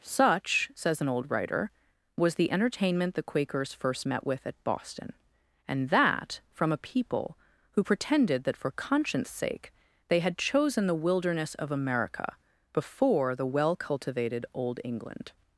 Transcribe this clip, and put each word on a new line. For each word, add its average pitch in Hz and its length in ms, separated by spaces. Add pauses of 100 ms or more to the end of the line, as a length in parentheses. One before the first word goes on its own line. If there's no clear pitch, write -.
"Such," - 680
says - 260
an 143 100
old 127 200
writer, 92 400 (480)
"was 170 160
the - 160
entertainment 180 640
the - 80
Quakers 143 500
first - 360
met 131 200
with 135 220
at - 160
Boston, - 480 (560)
and 135 220
that 220 500 (120)
from 160 200
a 156 60
people - 600 (360)
who 208 100
pretended 202 640
that 127 100
for - 160
conscience' - 580
sake - 440 (340)
they 170 140
had 180 180
chosen 277 480
the 170 80
wilderness 170 600
of 147 180
America 131 640 (340)
before 147 640
the 131 120
well 147 280
cultivated 123 720 (100)
Old 123 300
England." - 480 (240)